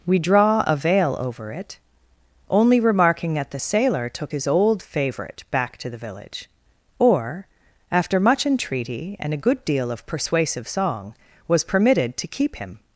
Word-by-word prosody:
We 185 +1 +3
draw 205 +5 +4
a 155 - +2
veil 165 0 +1
over 120 -4 -7
it, - - -11 0.7
only 235 +5 +5
remarking 175 -7 +2
that 140 -2 -5
the 140 - -8
sailor 210 - 0
took 150 +3 -9
his 145 -2 -4
old 200 +7 +2
favourite 140 -8 -6
back 130 -4 -2
to 125 - -8
the 120 - -11
village, 110 -4 -12 0.5
or, 190 - +2 0.4
after 180 +2 +1
much 250 +8 +3
entreaty 160 - -3
and 150 -2 -4
a - - -3
good 255 - -1
deal 130 -5 -1
of 115 - -10
persuasive 160 -5 -1
song, 115 - -4 0.3
was 165 -2 +3
permitted 190 - +2
to - - -4
keep 285 +2 -3
him. 100 +1 -12
165 Hz, 160 wpm, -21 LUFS, 125-205 Hz, 0.7 s, only